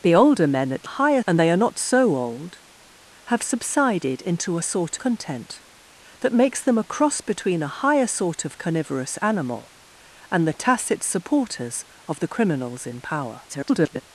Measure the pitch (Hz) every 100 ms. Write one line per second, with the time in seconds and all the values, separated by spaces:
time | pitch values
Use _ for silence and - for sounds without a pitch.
0 | 180 170 285 277 156 135 131 131 - -
1 | 285 277 214 170 165 175 240 - - 254
2 | 247 135 120 117 170 - - - - -
3 | - - - 240 - 240 - - 277 190
4 | 131 131 185 170 - 170 165 196 165 -
5 | 254 226 - 127 - - - - - -
6 | - - 254 233 269 - - 226 214 -
7 | 302 - - 208 196 175 143 - 277 294
8 | 233 - 180 160 147 - 175 165 151 135
9 | 127 - 214 208 127 117 - - - -
10 | - - - 180 160 - - 240 - 214
11 | - 190 - 294 240 - 120 - - -
12 | - 156 160 - 214 143 123 123 - 120
13 | - 156 123 113 - 143 - 247 156 -
14 | -